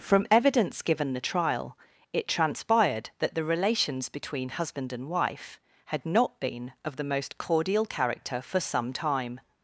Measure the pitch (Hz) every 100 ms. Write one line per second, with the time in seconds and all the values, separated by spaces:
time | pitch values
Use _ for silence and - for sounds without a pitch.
0 | - 196 - 226 262 262 170 - - 151
1 | 139 127 - 185 160 127 127 - - _
2 | _ 180 - - 156 - - 226 175 113
3 | - _ 151 165 156 170 196 233 - 131
4 | - 147 - 135 127 - 165 - 131 123
5 | 135 175 143 - - - _ _ - 151
6 | 165 190 247 _ 127 120 123 - 160 139
7 | 143 139 - - - 160 165 208 220 -
8 | 127 120 - 127 - 185 - 135 120 131
9 | 160 135 123 123 _ _